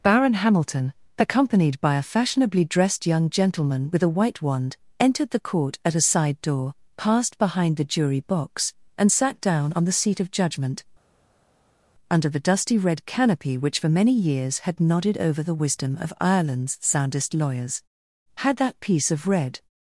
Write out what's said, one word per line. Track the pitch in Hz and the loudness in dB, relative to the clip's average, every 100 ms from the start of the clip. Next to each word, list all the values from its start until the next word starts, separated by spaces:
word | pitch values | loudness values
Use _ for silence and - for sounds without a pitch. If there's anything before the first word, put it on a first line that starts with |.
Baron | 196 226 269 | 6 4 4
Hamilton, | 208 214 190 147 139 131 - - - | 2 4 2 2 -2 -4 -8 -20 -2
accompanied | 233 247 269 196 156 135 | 0 2 2 4 2 2
by | 151 | 0
a | 143 | 0
fashionably | 139 220 247 - 247 185 | -2 -2 0 0 0 0
dressed | 160 180 190 - | 0 2 0 0
young | 170 160 160 | 0 0 0
gentleman | - 190 170 143 131 139 | 2 0 0 -2 -2 -2
with | 175 | 0
a | 170 | 0
white | 165 226 - | 0 -2 -2
wand, | 147 131 131 - - _ | -4 -2 -4 -8 -20 _
entered | 262 254 294 | 0 2 -2
the | 240 | -4
court | - 180 135 - | -2 -2 -2 -2
at | 170 | -2
a | 160 | 0
side | - 175 151 143 | 2 2 0 0
door, | 160 139 131 - - | -2 -2 -4 -10 -20
passed | - 214 226 240 - | -4 0 2 0 -2
behind | 196 180 170 | 0 2 0
the | 151 | 0
jury | 147 - 147 135 | -2 0 0 0
box, | - 185 139 - - - - - | -2 -4 -4 -6 -8 -8 -20 0
and | 202 | 2
sat | - 262 - | 2 0 -2
down | 196 160 147 | -2 0 0
on | 170 170 | 0 -2
the | 180 | 0
seat | 214 190 | -2 -2
of | 180 | -4
judgment, | - 175 - 131 131 - - _ _ _ _ _ _ _ _ _ _ _ | -2 -2 -2 -6 -6 -12 -20 _ _ _ _ _ _ _ _ _ _ _
under | 170 151 | 0 2
the | 143 | -2
dusty | 180 190 - 226 | 0 0 0 0
red | 185 160 - | 2 -2 -4
canopy | - 254 180 143 127 | 0 2 0 -2 -2
which | 143 - | -2 -2
for | 156 | 0
many | 165 226 | 2 4
years | 254 170 135 131 - | 2 0 0 -2 -4
had | - 170 | -6 0
nodded | 165 170 202 202 | 2 2 0 0
over | 165 151 | 0 0
the | 160 160 | -2 -2
wisdom | 147 - 135 139 | -2 -2 -4 -4
of | 165 - | -8 -2
Ireland's | 180 190 151 127 131 - | 2 2 2 -2 -4 -6
soundest | - 151 135 139 - | -2 0 0 -2 -2
lawyers. | 160 147 127 123 - _ _ _ _ _ - | -2 -2 -2 -6 -10 _ _ _ _ _ -4
Had | 277 262 | -2 0
that | 262 - | -2 -4
piece | - 165 - | 0 0 2
of | 156 170 | -2 0
red | 190 131 - _ _ | 0 -2 -8 _ _